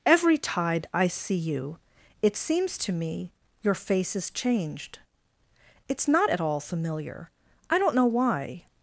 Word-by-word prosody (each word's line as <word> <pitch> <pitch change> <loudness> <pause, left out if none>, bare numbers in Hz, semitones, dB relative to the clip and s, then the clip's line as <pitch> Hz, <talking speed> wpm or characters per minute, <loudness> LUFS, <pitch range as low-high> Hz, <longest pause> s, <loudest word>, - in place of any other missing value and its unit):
Every 335 -1 +7
tide 170 - -1
I 180 +2 +4
see 180 +2 -3
you 155 -3 -4 0.4
it 210 -1 +3
seems 345 +9 -1
to 200 - -1
me 165 +1 -5 0.3
your 205 -3 +2
face 185 0 -1
is 195 - -3
changed; 225 -12 -3 0.9
it's 270 +1 -2
not 330 +8 +5
at 175 - 0
all 150 -2 -1
familiar. 165 0 -6 0.4
I 335 +3 +4
don't 385 - +2
know 255 0 +5
why." 235 - 0
185 Hz, 150 wpm, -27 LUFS, 165-255 Hz, 0.9 s, Every